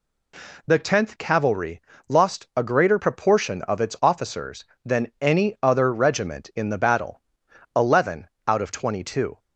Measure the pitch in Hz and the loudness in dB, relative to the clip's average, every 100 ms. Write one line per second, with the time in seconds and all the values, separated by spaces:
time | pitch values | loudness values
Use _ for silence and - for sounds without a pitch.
0 | _ _ _ - - - - 160 - 202 | _ _ _ -20 -20 -18 0 0 2 0
1 | 220 - - 160 139 95 80 87 _ - | 0 -6 0 2 2 0 -4 -10 _ -20
2 | _ 147 190 - - - 117 123 185 208 | _ 2 2 -2 -6 -4 0 2 2 2
3 | - - - 208 - 92 - 101 113 - | 0 0 2 2 0 -8 -4 -2 -4 2
4 | 143 175 127 87 67 71 - _ 117 120 | 2 2 -6 -8 -10 -14 -20 _ -4 -2
5 | 117 _ 143 165 208 - 135 127 131 113 | -2 _ 0 2 0 0 0 2 0 2
6 | 135 139 92 69 - - 107 104 117 120 | 0 0 -8 -10 -12 -6 -6 0 2 0
7 | - - _ _ _ - _ 123 120 165 | -2 -14 _ _ _ -20 _ -2 2 2
8 | 123 80 90 _ - 107 95 - 123 101 | 2 -10 -16 _ -2 -2 -2 -6 -6 -6
9 | 92 139 117 - _ | -6 -4 -4 -8 _